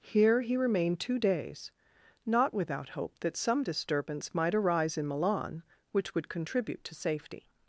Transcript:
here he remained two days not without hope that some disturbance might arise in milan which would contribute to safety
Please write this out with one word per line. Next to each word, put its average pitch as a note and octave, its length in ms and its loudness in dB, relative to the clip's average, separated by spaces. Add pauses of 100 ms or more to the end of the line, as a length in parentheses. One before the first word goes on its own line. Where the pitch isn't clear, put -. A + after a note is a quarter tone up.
here A3 380 6
he B3 160 0
remained F3+ 420 2
two B3 200 -2
days F3+ 520 0 (540)
not A#3 300 2
without D3 420 -2
hope - 220 -6
that - 180 -2
some C4 260 0
disturbance D3+ 720 -4
might E3+ 220 0
arise E3+ 420 2
in D3 80 -2
milan D#3 560 -2 (300)
which - 240 -2
would D#3+ 140 -2
contribute - 560 -4
to - 100 -14
safety - 540 -6 (200)